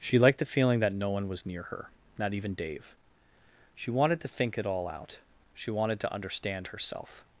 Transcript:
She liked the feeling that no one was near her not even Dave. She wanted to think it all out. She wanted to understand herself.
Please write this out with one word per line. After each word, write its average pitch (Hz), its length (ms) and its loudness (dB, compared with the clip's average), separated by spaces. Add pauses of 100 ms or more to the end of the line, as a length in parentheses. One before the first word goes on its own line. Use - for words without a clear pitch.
She - 180 4
liked 127 200 8
the 147 60 0
feeling 123 360 4
that 101 120 4
no 101 160 -2
one 98 200 -2
was 92 160 -6
near 87 240 -6
her - 160 -10 (360)
not 101 140 0
even 101 180 -4
Dave. 80 320 -6 (880)
She - 140 -6
wanted 147 320 2
to - 60 -10
think 120 300 -2
it 107 80 -4
all 92 220 -2
out. 76 300 -10 (380)
She - 160 -8
wanted 110 300 0
to - 120 -4
understand 98 540 -6
herself. - 560 -6 (160)